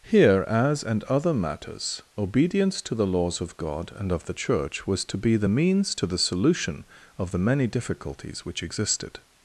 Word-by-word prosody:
Here, 100 - +7
as 140 +9 +2
and 110 -2 -2
other 140 +6 +2
matters, - - -4 0.2
obedience 180 - +2
to 130 - -5
the 105 -4 +1
laws 90 -2 0
of 90 0 -7
God 85 +2 -7
and 95 -3 -5
of 85 -3 -2
the - - -6
Church - - -2
was 95 -2 0
to - - -5
be 115 +3 +3
the 105 -2 0
means 180 - +3
to - - -1
the 90 0 -3
solution 90 0 +2 0.3
of 90 -3 -5
the 90 - -2
many 125 +7 +3
difficulties 120 +3 -6
which - - -6
existed. - - -2
105 Hz, 185 wpm, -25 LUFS, 90-140 Hz, 0.3 s, Here